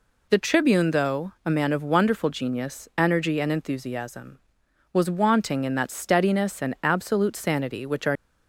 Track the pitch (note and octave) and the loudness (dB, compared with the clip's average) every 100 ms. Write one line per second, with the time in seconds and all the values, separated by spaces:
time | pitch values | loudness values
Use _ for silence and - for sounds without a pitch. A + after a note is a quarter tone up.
0 | _ _ _ G3+ - E4 D4+ F#3 E3 D#3 | _ _ _ 0 4 4 4 4 4 2
1 | C#3 C#3 F3+ _ E3+ D3+ D3 D3 D3 E3 | 0 -2 -6 _ -2 0 2 -2 2 2
2 | G#3+ A3 D#3 - B2+ B2 C3 - - - | 2 0 -2 -2 -6 -4 -6 -12 -8 0
3 | E3+ E3+ E3 D3+ D3 D#3 - C3+ C3 B2 | 2 2 0 -2 -2 -2 -4 -8 -6 -8
4 | A#2+ B2 B2 C#3 _ _ _ _ _ F3+ | -8 -12 -18 -20 _ _ _ _ _ 0
5 | F3 F3 G#3+ A3+ - C#3 C3+ C3 B2+ - | 0 2 2 2 0 -2 -2 -2 -4 -6
6 | - F3+ F#3+ G3 G3 - C3+ - D3+ F3+ | 2 2 4 0 -2 -4 -6 -2 0 0
7 | - G#3 G3+ - - D3 C3+ A2+ C3+ C#3+ | 0 0 0 -2 -2 -2 -2 -6 -6 -2
8 | D3 C#3+ _ _ | -2 -2 _ _